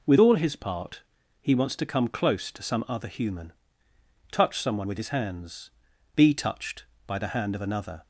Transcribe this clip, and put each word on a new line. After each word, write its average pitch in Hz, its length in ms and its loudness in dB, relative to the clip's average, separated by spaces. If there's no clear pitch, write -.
With 147 160 8
all 233 160 8
his 156 200 -2
part 90 460 -8
he 139 140 2
wants 131 220 0
to 156 80 -4
come 127 220 0
close 123 440 -2
to - 120 -16
some 113 240 -4
other 117 200 -8
human, 92 460 -6
touch - 280 2
someone 104 300 -4
with 101 120 -4
his 110 120 -8
hands, 92 600 -6
be 151 180 8
touched - 500 -6
by 98 120 -4
the 98 100 -4
hand 101 280 -2
of 98 60 -6
another. 101 480 -6